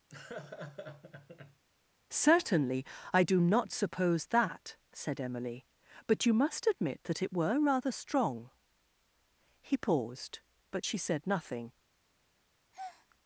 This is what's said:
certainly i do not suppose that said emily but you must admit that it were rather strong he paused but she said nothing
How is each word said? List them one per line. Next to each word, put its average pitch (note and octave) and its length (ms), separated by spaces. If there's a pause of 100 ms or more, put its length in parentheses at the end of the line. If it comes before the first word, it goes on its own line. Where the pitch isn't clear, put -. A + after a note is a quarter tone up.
(2000)
certainly D3 760 (280)
i F#3 100
do F#3 160
not F3 320
suppose F3 560
that - 500 (160)
said C#3 280
emily B2 460 (400)
but - 180
you A#3 80
must C4 320
admit F3 380
that - 180
it F#3 120
were F3+ 260
rather C#4 320
strong C3 580 (1120)
he - 160
paused B2+ 640 (320)
but - 160
she - 120
said E3 300
nothing B2+ 460 (1500)